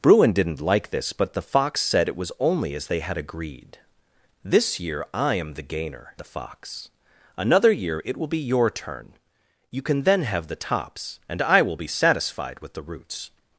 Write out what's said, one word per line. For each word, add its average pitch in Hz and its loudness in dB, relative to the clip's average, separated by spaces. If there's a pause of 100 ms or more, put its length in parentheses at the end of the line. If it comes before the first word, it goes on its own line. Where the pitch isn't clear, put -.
Bruin 160 8
didn't 82 0
like 95 0
this, - -4
but 98 -2
the 95 -4
fox 139 0
said - 2
it - -6
was 87 -6
only 131 0
as 73 -8
they 85 -2
had 82 -4
agreed. 78 -10 (640)
"This 185 2
year 78 -4
I 127 0
am 78 -4
the 71 -10
gainer," 71 -8
the - -16
fox; - -12 (460)
"another 190 6
year 85 -2
it 120 -4
will 147 -4
be 160 -2
your 123 2
turn; - -12 (540)
you 135 -6
can 139 0
then 190 4
have 92 -2
the 80 -4
tops - -6 (100)
and 92 -4
I 180 4
will 95 0
be 78 -8
satisfied 80 0
with 78 -14
the 78 -8
roots." - -12 (280)